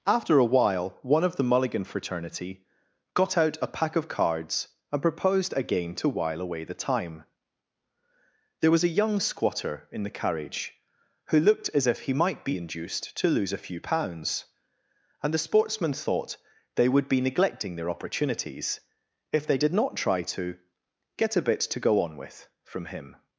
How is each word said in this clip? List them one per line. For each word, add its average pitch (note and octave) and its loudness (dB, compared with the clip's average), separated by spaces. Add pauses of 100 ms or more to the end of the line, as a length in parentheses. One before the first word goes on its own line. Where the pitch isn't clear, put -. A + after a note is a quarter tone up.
After G3+ 4
a B2+ 8
while G2+ 2
one D3+ 4
of F3 0
the C#3 0
Mulligan B2 2
fraternity F2+ -6 (480)
got F#3 2
out D#3+ 2
a B2 -2
pack - -4
of D#3 0
cards E2 -2 (220)
and C#3+ -2
proposed F3 0
a C3+ 0
game F2+ 0
to - 0
while E2 -2
away E2+ -4
the F2 -10
time. F2 -4 (1400)
There D#3+ 6
was E3 4
a E3+ 2
young G#3 2
squatter - -2
in G#2+ -4
the G2+ -4
carriage D#2+ -4 (500)
who D#3 4
looked G3 2
as B2+ 2
if A#2+ 0
he C3 -2
might E3+ -2
be F#2+ -2
induced E2+ -8
to F3+ 0
lose G#2+ 2
a F#2+ -6
few E2+ -8
pounds, F2+ -4 (760)
and D3+ 0
the D#3 -4
sportsmen G#3+ 2
thought - -2 (380)
they B2 4
would C3+ 2
be C3 4
neglecting C3 0
their E2 -2
opportunities E2+ -4 (540)
if D3+ 0
they C#3 2
did D3 2
not G#3 0
try F#2 0
to F2+ -6 (580)
"get A3 0
a F3 4
bit A#2 0
to - -4
go G#2 4
on D#2+ -4
with" - -14 (160)
from F2 -8
him. D2 -12 (200)